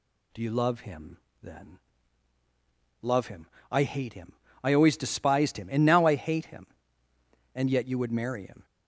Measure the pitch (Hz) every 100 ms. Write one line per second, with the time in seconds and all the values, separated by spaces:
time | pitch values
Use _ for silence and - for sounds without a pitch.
0 | _ _ _ - 113 117 120 120 104 80
1 | 76 85 _ _ 87 80 69 87 _ _
2 | _ _ _ _ _ _ _ _ _ _
3 | 117 123 - 90 82 - _ 127 143 143
4 | 123 95 87 _ _ _ 131 143 156 -
5 | 123 - 139 139 147 - 92 139 151 175
6 | 165 143 - 160 - - - _ _ _
7 | _ _ _ _ _ 127 131 131 127 127
8 | 120 117 120 117 95 - - _